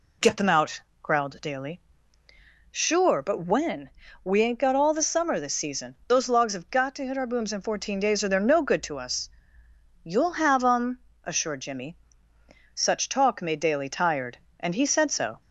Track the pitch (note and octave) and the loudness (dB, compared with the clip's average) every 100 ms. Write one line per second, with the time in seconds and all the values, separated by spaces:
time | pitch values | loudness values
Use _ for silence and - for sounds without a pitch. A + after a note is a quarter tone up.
0 | _ _ A3 G#3 G3 D#3+ D3+ - _ _ | _ _ 2 4 2 4 2 -4 _ _
1 | - D3+ C#3 - D#3 C3+ C#3 F3 _ _ | -2 0 0 -8 -10 -8 -8 -12 _ _
2 | _ _ _ - - _ _ - - E4 | _ _ _ -20 -20 _ _ -4 0 4
3 | F#4 E3 C3+ - F3 A#3 D#4+ D#3 C#3 - | 4 2 0 -4 0 0 0 -6 -12 -20
4 | - - F#3 G3+ A3+ A#3+ C4 C4+ D4 D#4 | -20 -12 0 2 2 2 2 4 2 2
5 | D4 E4 E4+ G#3 C#3+ - D3+ C3+ B2 - | 0 0 0 -2 -4 -6 -6 -8 -10 -18
6 | - B3 B3 A#3 A#3 G3 - B3+ C4 C4+ | 0 2 4 2 2 -2 -2 -2 -2 -4
7 | C4 C4+ B3 A#3+ G#3 G#3 A3 G#3+ - G3 | -6 -4 -4 -4 -4 -6 -4 -6 -4 -2
8 | G#3 G#3 G3+ F#3+ G#3+ E4 D4+ F3 - C#3+ | 0 0 2 2 4 4 4 -2 -2 -10
9 | B2+ - - - _ - - - _ _ | -8 -8 -8 -18 _ -20 -20 -20 _ _
10 | E3 G3 F4 E4 D#4 C4+ B3 B3 B3 B3 | -4 0 0 2 2 4 4 2 0 -6
11 | - _ - E3 E3 C#3 C#3+ C3 C3 - | -16 _ -6 -4 -4 -6 -8 -10 -10 -14
12 | _ _ _ _ _ - _ - - F3+ | _ _ _ _ _ -20 _ -4 -2 0
13 | - B3 C4+ - E3+ D#3 D#3+ C#3+ C#3 - | -2 2 2 2 -4 0 0 0 -4 0
14 | F3 D3 B2 - _ _ F3 F3+ C#4 - | 0 0 -4 -12 _ _ -4 0 0 2
15 | D4+ - A2 A2 _ | 0 0 -4 -6 _